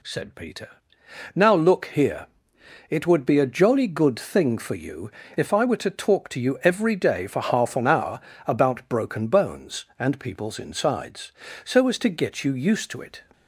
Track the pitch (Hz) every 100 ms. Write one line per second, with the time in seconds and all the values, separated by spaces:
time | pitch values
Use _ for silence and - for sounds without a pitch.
0 | - - 69 - 82 - - - _ _
1 | _ - - 160 214 185 160 180 - -
2 | 131 73 - _ _ _ - - _ 160
3 | 170 170 131 147 139 139 196 277 240 160
4 | 151 113 - 208 143 113 - 92 80 76
5 | 107 - - - 151 208 247 220 196 -
6 | - 185 - 135 123 135 175 180 226 196
7 | 180 90 95 139 - 123 120 131 120 151
8 | - 120 - - - 120 131 123 _ 120
9 | 107 107 110 190 143 71 65 - - _
10 | 127 139 131 92 107 - - 87 156 104
11 | 64 - - _ - - - 254 262 -
12 | 240 160 117 - 139 131 160 220 - -
13 | - - _ _